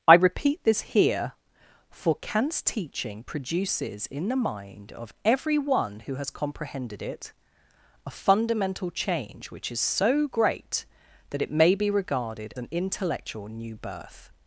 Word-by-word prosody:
I 165 - +15
repeat 185 - +3
this 220 -1 +4
here. - - +2 0.6
For - - +1
Kant's 250 +9 0
teaching 125 - -3
produces 150 - -2
in 150 +10 -4
the 260 - 0
mind 100 - -4
of 115 -1 -11
every 275 +7 +3
one 115 - 0
who 135 - -4
has 140 +1 -4
comprehended 140 - -6
it - - -7 0.7
a - - -6
fundamental 195 -3 +2
change 165 - -3
which - - -6
is 115 -2 -1
so 260 - +3
great 230 -5 0 0.5
that - - -1
it - - -4
may 160 +4 +6
be 205 +1 +1
regarded 115 - -2
an 120 -1 -6
intellectual 170 - -3
new 115 0 -9
birth. - - -12
170 Hz, 140 wpm, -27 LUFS, -, 0.7 s, I